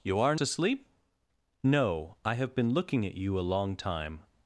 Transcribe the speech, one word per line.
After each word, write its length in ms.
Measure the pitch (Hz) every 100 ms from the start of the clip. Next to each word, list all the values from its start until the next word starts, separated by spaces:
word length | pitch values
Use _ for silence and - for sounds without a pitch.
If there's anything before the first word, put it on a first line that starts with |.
"You 160 | - 95
are 160 | 127 156
asleep?" 460 | 139 - 180 269 _ _ _ _ _ _ _ _
"No, 520 | 135 143 117 82 78 -
I 100 | 110 120
have 180 | 131
been 200 | - 117
looking 320 | 139 185 131 98
at 100 | 90
you 220 | 95 95
a 40 |
long 340 | 90 95 98 95
time. 460 | 98 82 76 78 - _